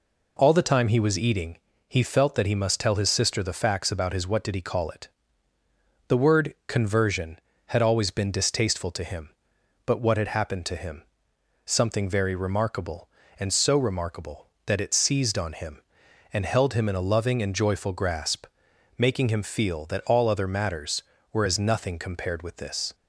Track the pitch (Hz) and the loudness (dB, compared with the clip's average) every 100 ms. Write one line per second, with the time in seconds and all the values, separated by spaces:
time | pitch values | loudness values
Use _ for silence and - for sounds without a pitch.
0 | _ _ _ - 135 165 - 131 117 117 | _ _ _ 4 6 6 4 2 4 4
1 | 107 95 120 104 82 87 _ _ _ 131 | 4 2 0 0 -4 -10 _ _ _ 0
2 | 117 135 143 - 98 101 95 - 117 101 | 2 4 4 2 0 0 0 0 0 2
3 | 98 - 117 - 90 - 117 98 - 95 | 0 2 0 0 -4 0 0 0 -2 -2
4 | 92 95 90 107 107 98 - 92 80 - | -2 -2 -2 -2 -2 -6 -4 -4 -4 -8
5 | - _ _ _ _ _ _ _ _ _ | -20 _ _ _ _ _ _ _ _ _
6 | _ 123 143 156 147 - - - 107 110 | _ 2 6 4 2 -8 -4 0 2 2
7 | 110 95 82 82 _ _ - 123 113 117 | 2 -2 -6 -12 _ _ -2 2 4 4
8 | 98 - 101 92 - - 110 - 90 - | 0 0 -2 0 -2 0 -2 -2 -4 -8
9 | - 85 78 _ _ _ _ _ - 113 | -8 -10 -12 _ _ _ _ _ -2 0
10 | 117 107 104 110 104 95 - 85 85 76 | 2 0 0 -2 -2 -6 -6 -8 -8 -12
11 | _ _ _ _ _ _ - - 113 107 | _ _ _ _ _ _ -2 0 2 0
12 | 98 101 95 92 92 98 110 - 87 80 | 0 0 0 -2 -2 0 -2 -4 -8 -10
13 | - _ _ - 98 - - 143 120 92 | -16 _ _ -8 -2 0 2 2 2 -2
14 | 85 - 76 73 _ _ - 101 101 - | -6 -8 -14 -14 _ _ -2 -2 0 0
15 | - 139 123 101 82 80 82 73 _ _ | 0 0 0 -2 -6 -8 -12 -14 _ _
16 | _ _ _ 107 90 127 135 117 107 92 | _ _ _ -4 0 2 2 0 0 -2
17 | 92 107 117 123 101 92 104 98 101 92 | 2 2 2 -2 -2 0 0 0 -4 -2
18 | 92 80 - - - _ _ _ _ - | -2 -2 -4 -6 -10 _ _ _ _ -2
19 | 127 - 127 110 98 - 104 80 78 98 | 0 2 0 0 -2 -2 -2 -2 -6 -6
20 | - 120 117 104 95 98 104 82 76 - | 2 2 4 0 0 -2 -2 -4 -6 -8
21 | _ _ _ 110 101 90 104 110 98 85 | _ _ _ -2 0 0 0 0 -2 -8
22 | - 85 92 85 85 - 71 - - - | -8 -6 -6 -6 -8 -12 -10 -8 -8 -10